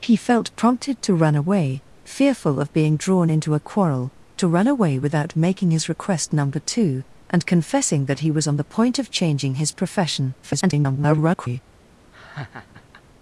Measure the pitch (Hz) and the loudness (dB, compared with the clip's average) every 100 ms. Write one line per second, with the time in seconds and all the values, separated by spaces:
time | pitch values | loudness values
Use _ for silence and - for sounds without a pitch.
0 | - 220 - 240 - - 226 247 - 247 | 2 2 4 0 0 0 0 0 -4 -4
1 | - 175 156 147 151 202 139 131 - - | 0 2 4 2 0 0 0 -4 -12 -20
2 | - - 277 254 160 135 147 165 151 156 | -18 0 2 2 -2 0 -2 0 2 2
3 | - 190 165 156 151 151 - - 175 131 | 2 2 2 0 0 -2 -2 0 0 0
4 | 123 - - - 180 170 226 277 180 131 | -4 -10 -20 -2 2 2 2 2 2 2
5 | 147 156 156 156 165 190 180 160 - 160 | 0 -2 -2 0 0 2 0 0 -2 -6
6 | - 175 - 151 139 143 - - 196 131 | -4 -4 0 0 0 -4 -4 -2 0 -2
7 | - - - 180 - 175 156 277 269 151 | -8 -20 -2 -2 2 0 2 -2 0 -2
8 | 135 139 156 151 151 147 - - 240 240 | -2 -2 0 0 0 -2 -2 0 0 0
9 | 240 - 165 143 139 131 151 - 185 - | -6 -2 0 0 -2 -2 -4 -4 -4 -2
10 | 165 - 135 - - 147 185 147 139 135 | -2 -2 -4 -6 -6 -2 0 2 0 0
11 | 147 156 160 185 - 123 _ - _ _ | 2 2 2 0 -4 -8 _ -20 _ _
12 | - - - 147 123 120 - - - - | -20 -20 -18 -14 -14 -16 -20 -20 -20 -20
13 | _ - | _ -20